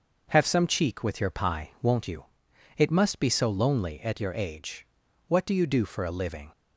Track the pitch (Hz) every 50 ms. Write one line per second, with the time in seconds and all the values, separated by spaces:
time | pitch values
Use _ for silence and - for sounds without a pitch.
0 | _ _ _ _ _ - - 156 147 - - 175 175 - - - 160 123 - -
1 | - 107 - - 104 92 - - 104 90 82 78 76 - - _ - 117 123 117
2 | - - 82 80 - _ _ _ _ _ _ _ _ _ _ - 151 147 156 180
3 | 208 196 - _ 147 127 - - 127 113 101 95 113 139 147 120 92 85 76 -
4 | - 113 107 - 107 95 85 110 101 82 78 78 - - - - - _ _ _
5 | _ _ _ _ _ _ 165 185 - - 196 185 175 139 135 127 104 - - -
6 | 92 85 87 90 92 82 80 76 73 71 _ _ _ _ _